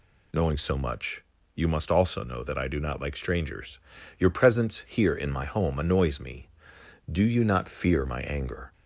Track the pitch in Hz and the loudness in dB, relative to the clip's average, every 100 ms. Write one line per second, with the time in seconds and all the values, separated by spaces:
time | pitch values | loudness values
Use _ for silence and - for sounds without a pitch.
0 | _ _ _ 82 82 71 - 67 62 60 | _ _ _ 0 0 0 0 -2 -2 -4
1 | - - _ _ _ - 82 78 - 82 | -8 -10 _ _ _ -2 0 2 4 4
2 | 92 - 62 60 65 67 67 73 76 73 | 4 -2 -8 -8 -6 -6 -4 -4 -4 -4
3 | 71 - - 87 73 53 - - _ - | -6 -6 -2 -2 -2 -8 -12 -20 _ -20
4 | - - 92 - 127 113 113 - - - | -20 2 2 6 6 6 0 -2 -2 0
5 | 95 - 71 69 69 107 85 69 82 92 | 2 2 -4 -4 -4 -2 -2 0 2 4
6 | 87 71 64 64 - - - - - - | 4 0 -10 -14 -18 -20 -20 -20 -20 -20
7 | - 80 110 120 110 95 - - 90 82 | -4 2 2 4 2 2 0 -2 2 2
8 | 65 62 65 71 64 58 - _ | 0 -6 -4 -4 -6 -8 -14 _